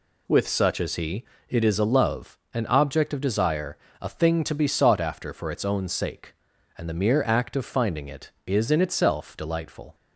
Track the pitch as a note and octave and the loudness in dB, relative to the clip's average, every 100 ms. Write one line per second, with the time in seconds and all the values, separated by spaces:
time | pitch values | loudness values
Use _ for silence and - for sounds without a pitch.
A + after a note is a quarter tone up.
0 | _ _ - D3 - - G2 - E2+ - | _ _ 2 2 2 2 2 2 -4 -2
1 | D#2+ G2 - _ _ A#2+ A2 G#2 G#2+ C3 | -4 -4 -8 _ _ 2 2 2 2 4
2 | F#2 D2 F2 _ _ A#2+ A2+ B2+ D3 D#3+ | 2 -2 -10 _ _ -6 0 2 2 0
3 | D3 C#3 C3+ G#2+ G#2 D#2 D2 - _ _ | -2 -2 -2 0 0 0 -6 -12 _ _
4 | F#2+ - E3 E3 D#3+ D3 D3 - C3+ G2 | -10 2 2 2 -2 -2 -2 4 4 4
5 | D#2+ - D#2 - E2 D2+ G2+ G2+ F#2 - | 0 -4 -10 -6 -6 -4 -2 -2 -2 -4
6 | E2+ - - _ _ _ _ - E2 D#2+ | -6 -6 -20 _ _ _ _ -10 -6 0
7 | G2+ C#3+ A2+ A2+ B2 C#3 - C3 A2+ D#2 | 2 2 2 0 0 -6 -2 -2 0 -2
8 | C#2 C2+ - _ - G2+ A#2 D#3 F3+ - | -8 -12 -16 _ -2 0 2 2 2 2
9 | D#3 D2+ - - D#2 D#2+ D#2+ - A#1 _ | 0 0 -8 -10 -6 -6 -8 -16 -18 _
10 | _ | _